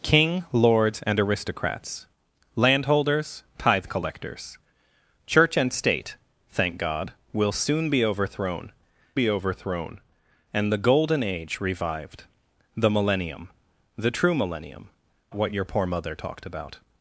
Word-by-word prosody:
King, 165 +4 +5
lords, 115 -3 +4
and 105 0 +1
aristocrats; 105 0 -3 0.5
landholders, 145 +4 +3
tithe - - +3
collectors, - - -7 0.7
church 165 +1 +5
and 125 -1 +3
state, - - -1 0.3
thank 85 -1 0
God, 80 -3 -4 0.2
will 105 -1 +1
soon 155 +7 0
be 135 -5 +3
overthrown 100 -4 -3 0.4
be 125 -5 +2
overthrown, 95 -4 -4 0.5
and 105 0 0
the 105 - +2
golden 145 +6 +3
age 85 -6 -4
revived 85 -5 -5 0.5
the 110 -1 +4
millennium, 100 -5 -1 0.5
the 115 +2 0
true 175 +8 +2
millennium 85 - -5 0.5
what 105 0 -1
your 100 -2 -3
poor 100 -1 -1
mother 90 -2 -5
talked - - -11
about. - - -11
105 Hz, 120 wpm, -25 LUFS, 95-135 Hz, 0.7 s, King